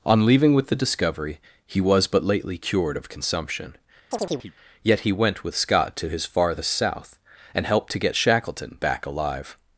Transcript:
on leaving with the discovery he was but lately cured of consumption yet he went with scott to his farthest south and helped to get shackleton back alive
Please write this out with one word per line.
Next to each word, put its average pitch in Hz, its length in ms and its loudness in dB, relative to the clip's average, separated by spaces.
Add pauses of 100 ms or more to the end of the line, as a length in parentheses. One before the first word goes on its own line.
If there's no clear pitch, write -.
on 110 220 4
leaving 139 300 6
with 135 120 2
the - 80 0
discovery 78 640 -2 (260)
he - 140 -4
was 95 280 4
but - 160 2
lately 95 340 -2
cured 82 400 -2
of 69 120 -10
consumption 80 680 -6 (1080)
yet 110 180 4
he 104 120 0
went 101 320 0
with 82 120 -6
scott - 400 0
to 82 120 -6
his 80 180 -4
farthest 85 460 0
south - 440 -4 (380)
and 98 100 -2
helped - 280 0
to 117 80 -4
get - 160 -2
shackleton 113 640 0
back 71 260 -2
alive 71 520 -6 (200)